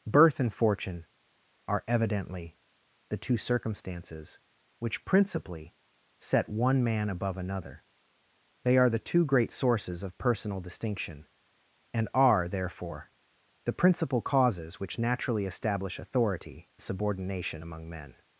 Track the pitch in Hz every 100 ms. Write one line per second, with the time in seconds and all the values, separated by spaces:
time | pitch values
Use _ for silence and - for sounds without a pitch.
0 | - 143 160 - 123 - 110 101 - 85
1 | - _ _ _ _ _ - 101 - 117
2 | 110 104 85 90 85 _ _ _ _ _
3 | _ 107 - 123 - 123 113 104 - 87
4 | - 80 78 - _ _ _ _ 117 -
5 | - 190 196 160 92 82 78 _ _ _
6 | _ _ - 127 - 107 123 135 120 110
7 | 107 90 98 92 90 98 76 69 _ _
8 | _ _ _ _ _ _ 127 127 127 110
9 | - 175 156 135 113 - 131 117 - 87
10 | 95 - 127 113 107 95 90 - 110 101
11 | - 76 - _ _ _ _ _ _ 117
12 | 113 127 131 101 90 95 90 - 85 76
13 | - _ _ _ _ _ - - 185 175
14 | 147 123 - 135 123 92 80 - 98 -
15 | 117 123 - 110 95 - 113 101 95 -
16 | - 127 113 90 - 71 - - - 95
17 | 104 95 92 95 87 78 85 82 80 80
18 | 71 - _